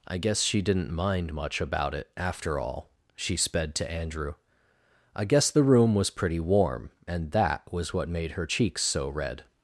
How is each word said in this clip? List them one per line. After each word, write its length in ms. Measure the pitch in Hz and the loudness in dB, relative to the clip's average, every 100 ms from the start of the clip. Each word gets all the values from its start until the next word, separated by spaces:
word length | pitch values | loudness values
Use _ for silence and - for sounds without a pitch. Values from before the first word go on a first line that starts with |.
| - | -6
"I 100 | 90 | -2
guess 240 | 107 107 | 0 0
she 200 | - 107 | 0 0
didn't 300 | 95 95 78 | 2 0 0
mind 420 | 80 95 92 85 | -2 0 0 -2
much 280 | 76 73 - | -6 -6 -4
about 320 | 78 80 71 | -2 -2 -2
it, 160 | 73 - - | -4 -10 -6
after 420 | 92 - 85 71 | -6 -4 -4 -2
all," 300 | 62 65 - _ _ | -4 -8 -12 _ _
she 220 | - - 87 | -10 -4 -2
sped 380 | - 85 78 | 0 -2 -2
to 160 | - 85 | -4 -4
Andrew. 420 | 82 82 78 73 - _ _ _ _ _ _ _ | -4 -6 -6 -6 -8 _ _ _ _ _ _ _
"I 100 | - | -6
guess 260 | 101 143 - | 2 4 4
the 120 | 151 | 4
room 300 | 135 123 117 | 8 8 8
was 160 | 101 95 | 4 2
pretty 300 | - 90 82 | 0 -2 -2
warm, 500 | 82 101 82 60 53 _ - | 2 4 4 -2 -10 _ -8
and 240 | 87 78 | -6 0
that 400 | 101 90 71 - | 2 2 0 -6
was 220 | 87 85 | -6 -4
what 160 | 92 76 | -4 -2
made 220 | 85 82 | -4 -4
her 160 | 87 82 | -6 -4
cheeks 360 | - 113 - | 0 0 0
so 280 | - 82 69 | -2 -2 -2
red." 340 | 73 67 62 - _ | -4 -6 -8 -14 _